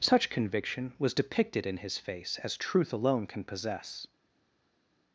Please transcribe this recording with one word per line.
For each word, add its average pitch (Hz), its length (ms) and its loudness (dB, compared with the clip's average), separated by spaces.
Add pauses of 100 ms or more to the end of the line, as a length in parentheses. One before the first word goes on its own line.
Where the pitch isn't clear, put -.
Such - 280 4
conviction 117 640 -2
was 135 160 2
depicted 139 540 0
in 95 100 -2
his 95 220 -6
face 90 420 -6
as - 160 -4
truth - 380 2
alone 117 340 2
can 101 160 -8
possess. 98 640 -8 (1080)